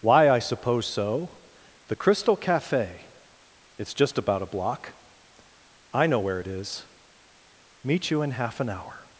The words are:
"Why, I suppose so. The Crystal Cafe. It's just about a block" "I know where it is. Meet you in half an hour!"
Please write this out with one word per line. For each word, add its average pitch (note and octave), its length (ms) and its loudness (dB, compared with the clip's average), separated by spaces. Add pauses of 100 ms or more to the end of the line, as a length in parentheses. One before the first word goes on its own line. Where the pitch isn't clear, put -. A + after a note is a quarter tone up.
"Why, C#3+ 280 8
I B2+ 100 4
suppose A#2+ 480 -2
so. A2 440 -4 (580)
The D3 80 -2
Crystal G3+ 400 2
Cafe. C3 680 -2 (720)
It's - 160 -8
just - 240 2
about G2+ 240 0
a F#2+ 40 -6
block" G2+ 480 -6 (1000)
"I C#3 120 4
know C3+ 140 2
where F#2+ 220 -2
it F2+ 80 -6
is. F#2+ 400 -8 (960)
Meet D#3+ 280 -2
you D3+ 120 0
in C#3+ 100 -2
half A#2+ 280 -6
an B2+ 80 -2
hour!" - 380 -12 (140)